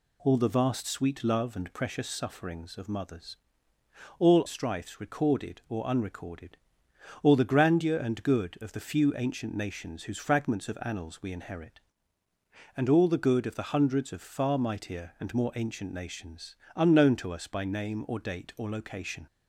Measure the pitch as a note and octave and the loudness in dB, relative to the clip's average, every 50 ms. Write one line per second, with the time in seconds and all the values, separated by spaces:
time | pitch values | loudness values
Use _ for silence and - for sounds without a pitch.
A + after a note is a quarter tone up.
0 | _ _ _ _ - C#3 C3 A#2+ A#2+ G#2+ G2 C3 B2+ C3 A#2+ - - - - - | _ _ _ _ 2 4 4 4 4 2 2 2 2 2 -2 -4 -8 -8 -4 -2
1 | C3+ C3+ C#3 - - A2+ A2+ A2+ A#2 B2 G#2+ G2 F2+ - _ - C3 A#2 - - | -2 -2 -2 0 0 0 2 2 0 -4 -6 -8 -10 -8 _ -6 -6 -4 -4 -8
2 | B2 - - - - - - - - F2+ E2+ E2 E2 F2 - - F#2 F#2 G#2 G2 | -8 -6 -6 -8 -8 -8 -10 -10 -10 -10 -10 -10 -12 -14 -14 -14 -8 -8 -6 -6
3 | F#2 - E2+ E2+ - - - _ _ _ _ _ _ _ _ _ _ _ _ - | -6 -10 -14 -18 -16 -18 -20 _ _ _ _ _ _ _ _ _ _ _ _ -20
4 | - - - _ F3+ E3+ F3 E3+ - - - - - B2 G2+ F2 E2+ - - - | -20 -20 -4 _ 6 8 8 8 6 2 -6 -6 -4 -4 -4 -4 -6 -10 -12 -14
5 | G#2 - - - D#3 D3+ C#3 - - F2+ F2+ - _ _ A#2+ A2 A#2+ B2+ B2+ B2+ | -12 -12 -4 0 2 2 2 2 0 -8 -12 -16 _ _ -8 -6 -2 0 0 0
6 | G#2+ F#2+ - - - F2+ E2+ - - - - _ _ _ _ _ _ _ _ _ | 0 -2 -8 -12 -12 -12 -12 -14 -16 -20 -20 _ _ _ _ _ _ _ _ _
7 | - - - - - D3+ D3 B2 B2+ - C3 C#3+ D#3 D#3+ E3 E3 D#3+ D#3+ D#3+ D3+ | -20 -20 -14 2 6 6 6 6 6 4 6 6 6 6 6 4 2 0 -2 -2
8 | C#3+ A#2 A2+ - - C#3+ C3+ A#2 F#2+ F2 - - A2 G2+ - G#2+ - - - D3+ | -2 -4 -4 -2 2 2 2 2 2 -4 -10 -14 -16 -10 -10 -12 -10 -2 2 4
9 | D3 C#3+ - - B2 B2+ C3 - - A2 - G2+ G#2 G2+ - - - F2 D#2+ D#2+ | 4 4 2 0 -4 -4 -4 -6 -8 -4 -4 -4 -4 -4 -6 -10 -12 -12 -12 -10
10 | - - G2+ - - - D3 D3 D3 - A2+ G2 - - G#2+ - - A#2+ A2 G2 | -10 -10 -10 -8 0 2 2 2 2 0 -2 -2 -4 -8 -8 -6 -6 -6 -6 -6
11 | E2 D#2+ - - - F#2+ F2+ F2 - - G2+ E2+ D#2 D#2+ _ - _ _ _ _ | -8 -10 -12 -10 -8 -8 -8 -8 -10 -10 -12 -12 -12 -16 _ -20 _ _ _ _
12 | _ _ _ _ _ _ _ _ _ _ _ - - - _ - B2+ A#2+ C#3+ E3 | _ _ _ _ _ _ _ _ _ _ _ -20 -20 -14 _ -2 2 4 6 6
13 | F3+ F3 E3 C#3+ - C3+ B2+ B2+ A2+ A2+ - - - - - D3 D3 C3+ C3 C#3 | 6 4 2 2 2 2 2 2 0 -2 -6 -6 -6 -2 2 2 4 4 2 0
14 | C3 - - F2+ - - - - C3+ C3+ C#3+ C3+ B2 A2+ G#2+ G2+ - - F#2 E2+ | -2 -4 -12 -14 -14 -14 -4 -2 0 0 2 0 0 -2 -2 -6 -8 -8 -8 -8
15 | E2+ E2+ _ _ G#2 F#2+ - B2 A#2+ A#2+ - A#2+ A2+ A2 - - G2+ F#2 F#2 F2+ | -10 -12 _ _ -10 -4 0 0 0 0 -2 -4 -4 -4 -6 -8 -8 -8 -6 -8
16 | F2+ F2 - - - E2+ E2 E2 - - - _ _ - - - E3 F3 D#3+ D3+ | -8 -10 -12 -14 -14 -16 -16 -16 -18 -20 -20 _ _ -14 -2 2 6 8 8 10
17 | D3 C#3 A#2+ - - F#2 F2 E2 - - - G2 G2 F#2+ G2 G#2 G#2 G#2+ G#2+ G#2+ | 8 8 6 2 -2 -8 -8 -8 -10 -6 -6 -4 -2 -2 -4 -4 -4 -4 -6 -6
18 | - - A#2+ G#2+ - G#2+ F2+ F2+ - - - - A2+ G#2 G#2+ A2 A2 - - G2+ | -6 -6 -8 -6 -6 -6 -8 -8 -10 -14 -10 -8 -6 -6 -6 -6 -8 -10 -12 -10
19 | F#2 - - - D#2+ - _ _ _ | -10 -10 -10 -12 -14 -18 _ _ _